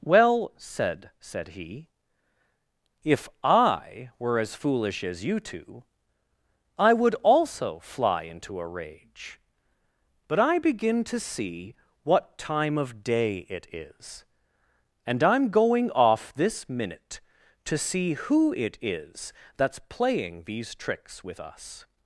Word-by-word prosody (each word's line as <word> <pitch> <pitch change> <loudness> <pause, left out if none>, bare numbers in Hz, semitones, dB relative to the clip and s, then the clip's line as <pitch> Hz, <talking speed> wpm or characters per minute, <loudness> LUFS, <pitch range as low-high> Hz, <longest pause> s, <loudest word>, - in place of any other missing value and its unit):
"Well," 230 +6 +6
said - - -5
said - - -9
he, 105 - -14 1.1
"if - - +1
I 125 - +3
were 120 -1 0
as 110 -2 -4
foolish 120 -9 -2
as 90 +1 -7
you 210 - -1
two, 210 - -14 0.9
I 225 +2 +7
would 235 0 +3
also 320 +1 +3
fly - - -1
into 85 +3 -12
a 85 - -7
rage, 90 +5 -13 0.9
but - - 0
I 335 +2 +5
begin 235 -8 +1
to 240 +2 -4
see 90 - -8 0.3
what - - +1
time 150 -1 -1
of 120 -7 -6
day 115 -4 0
it - - -10
is, 60 0 -14 0.8
and 120 +1 -1
I'm 255 +6 +5
going 230 +3 +4
off 110 - +4
this 195 +10 -2
minute 115 -9 -8 0.4
to 155 - -1
see 180 +2 -1
who 305 - +2
it 370 - -5
is 450 0 -7 0.2
that's - - 0
playing 210 - -3
these 110 +4 -8
tricks - - -8
with - - -13
us." - - -14
145 Hz, 130 wpm, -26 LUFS, -, 1.1 s, I